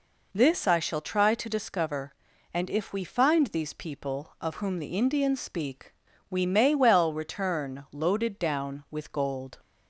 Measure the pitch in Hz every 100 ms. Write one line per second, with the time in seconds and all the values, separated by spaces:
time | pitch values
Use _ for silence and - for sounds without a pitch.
0 | _ _ _ 190 277 349 220 170 - 156
1 | - 214 208 226 - 214 - 190 160 143
2 | 139 _ _ _ _ 175 180 190 - 196
3 | 185 - 269 330 254 165 151 - 165 139
4 | 139 135 - _ 165 - 202 180 131 185
5 | 254 285 277 269 - 175 143 131 - _
6 | _ _ _ 185 180 196 262 294 247 185
7 | 165 151 156 - 190 165 139 135 139 147
8 | 160 202 226 196 160 143 139 143 - 151
9 | - 147 139 131 131 - _ _